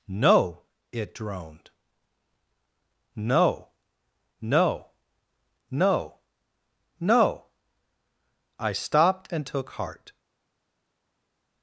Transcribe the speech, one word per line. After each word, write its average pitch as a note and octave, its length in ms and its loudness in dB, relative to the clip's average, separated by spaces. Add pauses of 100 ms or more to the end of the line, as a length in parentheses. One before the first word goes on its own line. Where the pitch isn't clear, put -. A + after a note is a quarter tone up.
No G#2 560 2 (280)
it A2 220 -6
droned. F2+ 560 -10 (1500)
No! B2 540 2 (720)
no! B2 480 0 (800)
no! C3+ 500 -2 (800)
no! F3 460 2 (1120)
I A2 140 -2
stopped F3 600 0
and D#3 120 -4
took C3+ 260 -6
heart. - 420 -10 (1500)